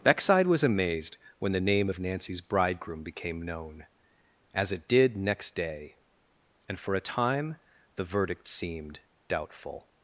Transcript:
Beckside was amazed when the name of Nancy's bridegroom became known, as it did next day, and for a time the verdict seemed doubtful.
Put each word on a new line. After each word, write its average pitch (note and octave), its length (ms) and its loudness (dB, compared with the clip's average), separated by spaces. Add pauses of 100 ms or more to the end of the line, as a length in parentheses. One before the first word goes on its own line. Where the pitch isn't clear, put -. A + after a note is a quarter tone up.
Beckside F#3 420 4
was E3+ 180 4
amazed F#2 540 0 (200)
when G2 140 0
the F#2+ 100 2
name G2+ 280 2
of F2+ 120 -4
Nancy's F#2 420 -4
bridegroom F2+ 640 -2
became E2 380 -8
known, D#2+ 460 -10 (680)
as G2 160 0
it F2+ 160 -4
did B2 300 6
next G2 400 -2
day, D#2 420 -6 (680)
and F#2+ 120 -8
for G2 160 -2
a F#2+ 60 0
time C#3 560 -2 (380)
the G2 80 -6
verdict F2+ 460 -2
seemed D#2+ 500 -6 (300)
doubtful. D2+ 580 -8 (160)